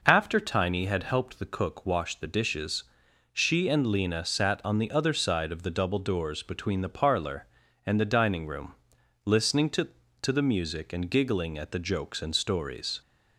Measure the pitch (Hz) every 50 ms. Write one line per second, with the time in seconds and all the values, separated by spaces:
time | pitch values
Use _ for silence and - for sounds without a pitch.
0 | _ - 165 202 208 - - 214 214 - - 110 90 87 90 90 92 95 101 92
1 | 87 - 131 127 127 - - - 95 - - - 101 80 - - _ 95 87 85
2 | 82 - - - - 80 80 104 113 - - 78 76 - - - - _ _ _
3 | _ _ _ _ _ _ _ - - - 165 170 185 151 147 151 131 113 101 98
4 | 95 87 85 82 - - - - 104 98 101 - - 104 104 107 110 - - 151
5 | 151 165 147 - - 101 87 82 80 80 82 82 87 95 85 101 95 87 101 98
6 | 92 107 95 87 80 76 76 - - - 90 - - 107 98 95 92 90 - -
7 | - 143 131 98 78 69 69 69 - _ _ _ _ _ _ _ _ - 104 107
8 | 110 104 127 117 113 107 95 82 80 76 71 73 69 - - _ _ _ _ _
9 | _ _ _ _ _ 101 104 110 110 - - 147 151 151 - - 160 - - _
10 | _ _ _ _ - - 131 143 143 135 113 92 85 80 82 80 80 - - 87
11 | 90 85 - 135 139 123 107 92 85 82 78 76 76 - - 92 82 95 95 -
12 | 71 - - - 82 80 78 - - - 98 87 73 69 64 58 - - - -
13 | _ _ _ _ _ _ _